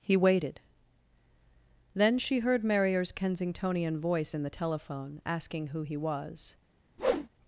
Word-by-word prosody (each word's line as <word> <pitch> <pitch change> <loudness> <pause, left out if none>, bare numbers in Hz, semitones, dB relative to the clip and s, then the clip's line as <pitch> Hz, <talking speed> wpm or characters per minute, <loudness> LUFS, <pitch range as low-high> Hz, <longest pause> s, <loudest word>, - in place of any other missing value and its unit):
He 195 - +4
waited. 185 -6 +4 1.3
Then 215 +5 +5
she 255 0 +1
heard 250 -1 +2
Marrier's 190 -4 +3
Kensingtonian 180 -3 -1
voice 165 -1 -1
in 150 -2 -3
the 145 - -3
telephone, 150 -3 -6
asking 165 -1 -4
who 155 +2 -5
he 150 0 -5
was. 150 -2 -5
170 Hz, 120 wpm, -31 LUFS, 155-190 Hz, 1.3 s, Then